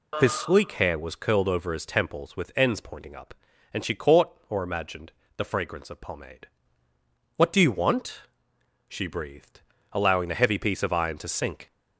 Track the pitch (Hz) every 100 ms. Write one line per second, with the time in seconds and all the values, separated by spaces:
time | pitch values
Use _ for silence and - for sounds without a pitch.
0 | _ 151 147 - - 190 208 - 92 80
1 | 82 - - 104 95 90 87 80 - -
2 | 92 73 71 - 87 - 131 104 - 76
3 | 78 71 - - _ _ _ 113 - 110
4 | - 165 165 _ _ 101 90 85 78 76
5 | 78 _ _ - 104 101 87 73 67 -
6 | - 76 65 67 - _ _ _ _ _
7 | _ _ _ - 170 196 160 85 90 247
8 | - - - _ _ _ _ _ _ -
9 | 92 87 73 71 _ - _ _ _ 101
10 | 98 92 87 92 120 101 107 95 92 85
11 | 82 80 87 - 117 78 - _ _